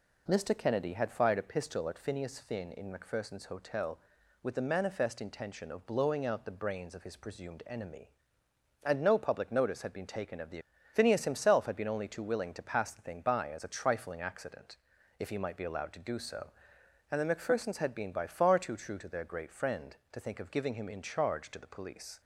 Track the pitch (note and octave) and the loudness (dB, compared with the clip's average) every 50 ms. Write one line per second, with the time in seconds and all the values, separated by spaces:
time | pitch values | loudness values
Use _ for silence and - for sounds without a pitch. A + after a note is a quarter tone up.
0 | _ _ _ _ _ - F3 G3+ - - G#3 - - C3+ A2+ G2+ F2+ F2 F2 G#2+ | _ _ _ _ _ 2 2 2 4 2 0 2 4 2 2 4 0 -2 0 0
1 | A#2 G#2+ - - A#2+ A2+ G#2 G2 - - - D#3 C#3 - - G2+ D#2+ D#2+ F2 - | -2 -2 4 4 6 6 6 4 0 0 -2 -2 -2 0 -4 -2 -2 -2 -4 -4
2 | - - C#3 C#3 C3+ B2 - - - - A#2 G2 F2+ F2 - - G2+ G2 F#2 F2+ | -4 -2 -2 -2 -4 -4 -6 -12 -6 -4 -4 -4 -4 -6 -8 -8 -8 -8 -8 -10
3 | - - - A2 G#2+ - G2+ F#2 - - F#2+ F#2 - - - G#2+ F#2 D#2+ D#2+ - | -8 -4 -4 -4 -4 -4 -10 -12 -8 -8 -10 -10 -8 -6 -2 -2 -2 -2 -4 -8
4 | _ _ _ _ _ _ _ _ - B2+ B2 C3 B2+ C3+ D#3 F3+ G3 F#3+ F#3+ - | _ _ _ _ _ _ _ _ -6 -4 -2 -2 0 2 2 2 2 0 2 2
5 | B2+ A2+ - - A2 G2+ - - A2 G#2 G2 - - D#2+ E2 F2+ - - A2+ B2+ | 0 0 0 -6 -10 -10 -6 -6 -8 -8 -6 -10 -10 -8 -8 -10 -6 -2 2 2
6 | C#3 D3+ D3+ D3 C#3 B2 A2 G2+ - G#2+ F#2+ F#2+ G#2+ G#2 G2 F#2 F2+ E2+ E2 F#2 | 4 4 2 2 0 0 -2 -2 -4 -10 -8 -2 -2 -2 -2 -2 -6 -10 -12 -12
7 | - F#2 - - - A2 G2 - F#2 F2 E2+ D#2+ - - A#2+ A#2 G#2 F2 D2 C2+ | -12 -12 -14 -10 -10 -10 -8 -8 -10 -10 -10 -10 -10 -8 -8 -8 -6 -8 -10 -14
8 | - - _ _ _ _ _ _ _ _ _ _ _ _ _ _ - C#3+ D3 C3+ | -16 -20 _ _ _ _ _ _ _ _ _ _ _ _ _ _ 2 2 2 4
9 | D3 F#3+ A3 G#3+ - - A#2 G2+ G2 - A2+ C3 C3 G#2 F2 - - G2 F#2 G2 | 6 6 6 6 4 2 2 2 0 2 4 4 4 4 0 -4 -6 -8 -6 -8
10 | F#2 - - A2 G2+ - F#2 E2+ E2 D#2+ - E2 - _ _ _ _ - - - | -10 -6 -6 -6 -6 -6 -6 -8 -8 -8 -8 -12 -12 _ _ _ _ 2 6 8
11 | A3 A#3 G#3 E3+ - D3+ C3+ - - G#3 G3+ C#3 - - G2+ G#2 G#2+ G#2+ A2 G#2+ | 8 8 8 6 4 0 -2 4 8 8 8 8 6 2 -2 0 0 0 0 0
12 | G#2 G2 - - G#2+ G2+ A#2 A2 F2+ F2 E2+ - - - - A#2+ A2 - - - | -2 -4 -4 -6 -2 0 0 0 0 -4 -6 -10 -8 0 2 2 2 2 -6 -12
13 | _ - E2+ F2 E2 B2 B2 A2+ D#2+ D2 D2+ D#2+ - - - - - C3 A#2+ A2 | _ -10 -10 -2 2 2 2 2 0 -2 -6 -8 -8 -8 -8 0 2 2 2 2
14 | - F#2 F2 E2 F2 F2+ - - - - - - - - - _ _ _ _ _ | 0 -8 -6 -4 -4 -6 -6 -8 -12 -12 -12 -14 -18 -20 -20 _ _ _ _ _
15 | _ _ _ _ G2+ - G#2+ G2+ F#2+ F2 E2+ - F#2 E2+ D#2+ D2+ D2 D2+ - E2+ | _ _ _ _ -4 -4 -2 -2 -2 -2 -2 -4 -4 -2 -2 -2 -4 -4 -8 -10
16 | F2+ A2+ A#2+ A2+ - - - - - - _ - - - - - - _ _ _ | -6 -4 -4 -4 -4 -6 -8 -8 -8 -10 _ -20 -20 -20 -20 -20 -20 _ _ _
17 | _ _ D3 D3 D3+ D#3+ E3 - - - B3 A#3 - A3+ F#3 - D#3 C3+ A#2 A2+ | _ _ 0 0 2 2 0 0 4 4 4 4 4 -4 -2 -2 -2 -2 -2 -4
18 | G#2+ F#2+ F2+ - E2+ - - - F3 F3+ F#3 F3+ F#3 - A#2 - - - G#2 F#2+ | -6 -4 -2 -2 -4 -4 2 4 6 8 8 6 4 -2 -6 -6 -6 -6 -6 -6
19 | - - - E2+ E2+ D#2+ F2 E2+ D#2+ - - - - C3+ A2+ E2 C#2+ C2 - _ | -6 -6 -6 -6 -6 -4 -6 -6 -6 -8 -4 -2 0 0 0 -2 -6 -10 -16 _
20 | _ _ - B2 - A#2 G2+ - G2 F2+ - C#3+ C3+ C#3 A#2 A2+ G#2+ F#2 G#2 G2 | _ _ -14 -10 -8 -8 -8 -8 -10 -4 -4 -2 -2 -2 -4 -4 -6 -6 -8 -8
21 | F2+ - - D#3+ D3+ A#2+ E2+ D2+ - - - - - _ - - F#2+ F2+ - - | -10 -4 0 2 2 2 2 -2 -4 -10 -14 -14 -14 _ -12 -10 -10 -10 -10 -10
22 | - - - - _ | -14 -14 -14 -16 _